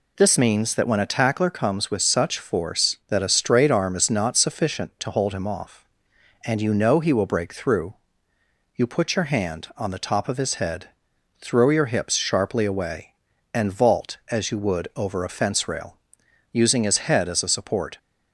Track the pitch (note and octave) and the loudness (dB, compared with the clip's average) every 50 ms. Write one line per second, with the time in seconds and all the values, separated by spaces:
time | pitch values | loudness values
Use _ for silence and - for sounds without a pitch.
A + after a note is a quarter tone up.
0 | _ _ _ - G3+ F#3+ - - B2+ A#2 G#2+ G#2 A2 - - - - A#2+ A2 G2+ | _ _ _ 4 4 4 6 4 4 4 4 2 0 -2 -2 -2 0 2 2 0
1 | G2+ - - - C3 C3 C#3 - F3+ F3 - - C3 G#2 G2 G2 - - G#2 F#2+ | 0 0 0 2 2 2 2 0 -2 -2 -2 -2 -2 -2 -2 -2 -4 -6 -4 -2
2 | - - - B2 C3+ - - - - - - F2+ E2 E2 E2+ - - - - _ | -2 0 2 0 0 0 -4 -10 -6 -4 -4 -2 -2 -4 -4 -2 -2 -2 -4 _
3 | _ _ - G2 F#2+ F#2+ - - - - A#2+ A#2+ C#3+ D3+ C3 G#2 F#2+ F#2 F2+ F2+ | _ _ -2 -2 0 0 -2 -2 2 4 4 6 6 6 4 2 2 0 0 -2
4 | - - A2+ G#2 G#2 B2 - - - D#3 - - E3+ D3 - - F#2 - _ _ | 0 0 0 0 0 0 0 0 0 0 0 -2 -2 -2 -2 -6 -8 -10 _ _
5 | - - F#2 A2+ G2 G2+ G2+ F#2+ F#2 G#2 G2+ F2+ F2+ - - - _ _ _ _ | -10 -4 -2 0 0 0 -2 -4 -4 -6 -6 -6 -8 -14 -16 -20 _ _ _ _
6 | _ _ _ _ _ _ _ _ - - A2+ G#2 G#2+ G#2+ G#2+ G2+ G#2+ A2+ C#3 E3 | _ _ _ _ _ _ _ _ -4 -4 -2 0 2 2 2 4 4 4 4 4
7 | D3+ E3 C#3 A2 G2 F#2 G#2 E2+ F2 - - - - C#3 A#2 F2+ D#2 F#2 - _ | 4 2 2 2 2 0 0 -2 -2 -4 -12 -6 0 0 0 0 0 -6 -12 _
8 | _ _ _ _ _ _ _ _ _ _ _ _ _ _ _ - B2 A#2+ - - | _ _ _ _ _ _ _ _ _ _ _ _ _ _ _ -2 -2 0 0 -2
9 | E3 - - G3+ E3+ C#3 D3+ A#2+ F#2 E2 D#2+ D#2+ - - - - A#2 G2+ F#2 F2+ | -2 0 0 -2 0 0 0 0 0 -2 -6 -10 -14 -16 -10 -8 -6 -6 -6 -6
10 | - - A2+ G2+ - - B2+ C3 C3+ - - - - E2+ E2 E2 - - _ _ | -4 -2 -2 -2 0 -2 -4 -4 -4 -4 -2 -4 -4 -4 -4 -8 -10 -18 _ _
11 | _ _ _ _ _ _ _ _ - - - A#2+ A#2+ C#3 D#3 D#3 D3+ A2+ A#2+ G#2 | _ _ _ _ _ _ _ _ -8 0 4 6 6 6 6 2 2 0 0 -4
12 | - - - - - - - F#2+ G2 - - A#2+ G#2+ G2+ G2 F#2+ F2+ E2 D#2+ D#2+ | -2 -2 -4 -4 -2 0 2 2 0 0 0 -2 0 0 -2 -2 -4 -6 -6 -10
13 | - _ _ _ _ _ _ _ _ _ - A#2 A2 G2 F#2+ - B2 A#2 G2+ E2 | -12 _ _ _ _ _ _ _ _ _ -2 -2 -2 -2 2 4 4 4 4 4
14 | - - - _ _ - B2 A2 G2 - A#2+ G#2 G2+ G#2 F#2 E2+ E2+ - _ - | -2 -10 -16 _ _ -6 -6 -4 -4 -4 -4 -2 -2 -2 -2 -2 -4 -6 _ -6
15 | G#2+ F#2+ G2+ F#2 F2+ F2+ - - B2 G2+ G2+ - - - E2 D2+ D#2 E2 _ _ | -6 -4 -4 -4 -6 -6 -4 -2 -2 -2 0 -4 -4 -4 -8 -8 -10 -14 _ _
16 | _ _ _ _ _ _ _ _ _ _ - A#2 A#2 A2+ - B2 A2 G#2 G2 - | _ _ _ _ _ _ _ _ _ _ 2 2 2 4 4 2 2 0 0 -2
17 | - - D#3 A2 F2 F2 F2 - - F#2 - - - - - G2 D#2+ - - - | 0 0 0 0 0 0 -4 -4 -2 -2 -4 -6 -4 -4 -4 -4 -4 -6 -12 -18
18 | _ _ _ _ _ _ | _ _ _ _ _ _